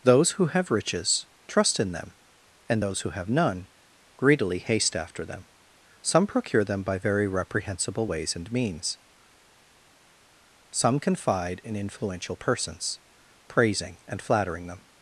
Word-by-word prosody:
Those 125 +6 +8
who 185 - +2
have 185 +4 0
riches, - - +2 0.2
trust 210 0 +4
in 110 -5 0
them, 80 - -10 0.5
and 110 -3 +1
those 100 -2 -2
who - - -4
have - - -8
none, 90 0 +1 0.5
greedily 130 -10 +4
haste 110 0 +2
after - - -6
them; - - -13 0.6
some 165 +4 +5
procure 220 - +1
them 100 -1 -3
by 95 0 -2
very 105 +2 +1
reprehensible 100 +3 -2
ways 105 - -2
and 85 +6 -11
means; 115 -10 -2 1.7
some 140 - +3
confide 95 - -1
in 110 -2 -8
influential 100 -2 -6
persons, - - -2 0.5
praising 95 -7 +1
and 100 - -8
flattering 90 -7 0
them. 90 - -14
105 Hz, 135 wpm, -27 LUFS, 90-125 Hz, 1.7 s, Those